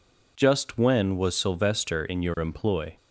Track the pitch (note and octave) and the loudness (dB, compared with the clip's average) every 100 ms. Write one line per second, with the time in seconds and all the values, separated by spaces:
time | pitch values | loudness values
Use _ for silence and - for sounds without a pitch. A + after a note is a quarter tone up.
0 | _ _ _ - C3+ C#3 - - A#2+ B2+ | _ _ _ 2 4 4 -2 0 2 4
1 | G2 F#2+ F#2 - G2+ F2 G2+ G#2+ - E2 | 2 0 0 0 -4 0 0 0 -4 -4
2 | D#2 F2+ F2 E2 E2 D#2+ A2 F2+ D#2+ - | -4 -4 -2 -2 -4 -2 -2 -2 -6 -14
3 | _ | _